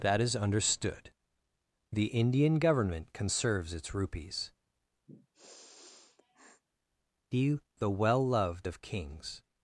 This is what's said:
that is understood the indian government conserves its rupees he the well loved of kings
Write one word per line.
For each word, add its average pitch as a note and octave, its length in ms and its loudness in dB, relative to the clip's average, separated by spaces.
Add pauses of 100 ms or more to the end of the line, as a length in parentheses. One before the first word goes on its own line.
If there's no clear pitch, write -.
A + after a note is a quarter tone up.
that G2+ 180 2
is A#2 160 2
understood G#2 760 0 (800)
the G#2+ 140 2
indian C3 520 2
government A2 540 2
conserves G2 600 -2
its - 200 -10
rupees F#2 560 -6 (2750)
he C#3 300 2 (200)
the G#2 120 0
well A2 340 2
loved F#2+ 440 0
of - 160 -8
kings D#2 580 -10 (220)